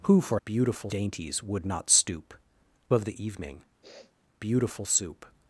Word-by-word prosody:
Who 195 -1 +7
for 115 - -2
beautiful 115 -1 -2
dainties 100 -8 -5
would 100 -3 -6
not 95 -4 -6
stoop? 80 - +5 0.6
Of 115 -4 +3
the 105 -1 -9
evening, 90 -10 -11 0.8
beautiful 115 -2 -2
Soup! - - 0
105 Hz, 130 wpm, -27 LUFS, 95-115 Hz, 0.8 s, Who